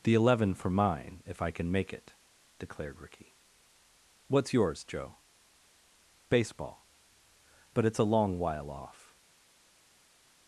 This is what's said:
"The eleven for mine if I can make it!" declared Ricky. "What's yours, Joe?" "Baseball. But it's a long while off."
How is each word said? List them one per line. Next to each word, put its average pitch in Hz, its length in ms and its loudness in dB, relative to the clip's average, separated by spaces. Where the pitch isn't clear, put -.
"The 113 120 4
eleven 113 400 4
for - 160 -4
mine 92 540 0
if - 180 -8
I 85 80 -2
can 85 200 -4
make 95 220 -2
it!" - 220 -18
declared 78 420 -12
Ricky. - 360 -20
"What's 135 260 2
yours, 95 320 2
Joe?" 69 360 -12
"Baseball. - 600 -2
But 117 100 0
it's 110 140 0
a 107 120 2
long 104 280 0
while 76 320 -4
off." - 440 -16